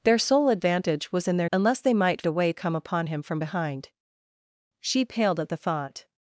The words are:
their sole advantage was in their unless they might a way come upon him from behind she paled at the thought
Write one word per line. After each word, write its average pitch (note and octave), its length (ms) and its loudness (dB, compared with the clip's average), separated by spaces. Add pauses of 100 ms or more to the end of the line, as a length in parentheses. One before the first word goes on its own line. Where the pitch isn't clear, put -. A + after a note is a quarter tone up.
their A3+ 140 6
sole C#4 320 4
advantage F3 640 0
was F3+ 160 -2
in F3+ 100 0
their F3 140 0
unless G3+ 280 2
they B3+ 140 2
might F#3 320 2
a E3 60 2
way E3+ 200 0
come E3 240 -4
upon E3 320 -4
him D3+ 140 -4
from D#3 180 -6
behind D3+ 520 -6 (880)
she - 240 0
paled G3+ 360 0
at D#3 80 -6
the E3+ 80 -6
thought D3 480 -6 (160)